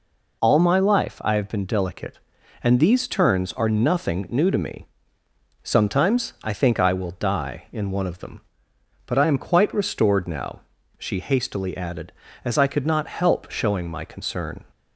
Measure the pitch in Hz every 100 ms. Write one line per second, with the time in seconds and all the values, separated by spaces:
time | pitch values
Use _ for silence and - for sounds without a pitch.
0 | _ _ _ _ 113 147 175 185 196 202
1 | - - - 107 104 101 95 107 92 -
2 | - _ _ _ _ - 123 123 170 247
3 | - - 151 95 92 - 110 107 127 180
4 | - 87 - 120 180 123 65 50 - _
5 | _ _ _ _ _ _ - 117 104 139
6 | 175 240 - - 110 104 127 113 92 92
7 | 90 85 101 98 69 57 - 113 101 98
8 | 95 87 - - _ _ _ _ _ _
9 | - 123 156 139 - 170 214 220 - -
10 | 107 101 87 73 50 50 _ _ _ _
11 | - 95 - 135 - 101 92 87 87 85
12 | 78 _ - - 123 120 139 147 135 156
13 | - - 175 - - - 110 98 85 80
14 | 80 - - 92 78 76 - _ _